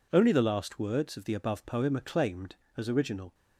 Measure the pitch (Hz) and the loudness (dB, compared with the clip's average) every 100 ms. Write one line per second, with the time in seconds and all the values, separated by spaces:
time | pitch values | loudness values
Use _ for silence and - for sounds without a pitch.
0 | _ 165 233 156 113 104 - - 104 127 | _ 6 6 6 4 0 -4 -6 -2 -2
1 | 151 - 101 104 113 104 - 120 139 131 | -4 -8 -6 -4 -4 -4 -4 -2 0 -2
2 | - 170 123 90 95 - _ - 113 123 | -2 -2 -2 -2 -12 -14 _ -8 -2 -2
3 | 139 101 92 _ _ | -2 -6 -10 _ _